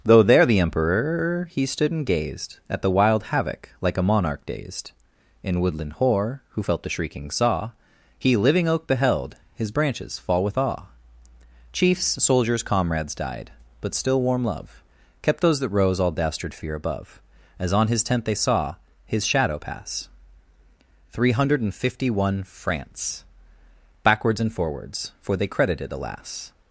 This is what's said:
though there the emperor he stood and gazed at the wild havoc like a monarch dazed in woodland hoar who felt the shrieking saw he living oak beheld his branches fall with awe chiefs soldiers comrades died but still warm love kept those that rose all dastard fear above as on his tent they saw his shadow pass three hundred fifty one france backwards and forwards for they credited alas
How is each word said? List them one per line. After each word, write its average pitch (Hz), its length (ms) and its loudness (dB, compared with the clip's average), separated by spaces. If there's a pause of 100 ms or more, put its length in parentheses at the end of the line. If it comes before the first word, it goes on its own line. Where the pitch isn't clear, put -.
though 113 200 10
there 135 240 6
the 110 120 4
emperor 147 920 0
he 135 160 -2
stood 151 240 -2
and 160 140 -4
gazed 78 520 -4 (120)
at - 120 -4
the 95 100 0
wild 104 340 4
havoc - 440 -4 (120)
like 90 160 0
a 92 60 0
monarch 90 420 0
dazed - 480 -12 (500)
in 87 180 0
woodland 78 320 -2
hoar 123 560 0
who - 140 -6
felt 87 240 -2
the 90 40 -6
shrieking 76 420 -6
saw 113 400 -2 (460)
he 127 200 2
living 160 320 2
oak 160 180 -2
beheld 117 500 0 (180)
his 110 180 -4
branches 139 480 -4
fall 90 240 0
with 104 120 -2
awe 127 280 -2 (880)
chiefs 180 500 2
soldiers 120 400 2
comrades 82 500 0
died 62 380 -8 (300)
but 101 140 -6
still 131 280 0
warm 127 220 0
love - 400 -6 (360)
kept - 200 0
those 160 180 2
that 131 120 -2
rose 95 280 2
all 90 140 2
dastard 80 420 -4
fear 78 220 -6
above 76 440 -8 (380)
as 90 140 0
on 110 160 4
his 117 160 0
tent 120 200 0
they 107 120 -2
saw 90 400 0 (280)
his 107 220 -2
shadow 98 320 0
pass - 520 -12 (1040)
three 123 200 2
hundred 127 420 2
fifty 123 440 -2
one 98 260 0
france - 840 -8 (800)
backwards 107 380 2
and 110 120 -2
forwards 73 600 -6 (100)
for 98 140 -2
they 98 100 0
credited 82 440 -2
alas - 640 -10 (180)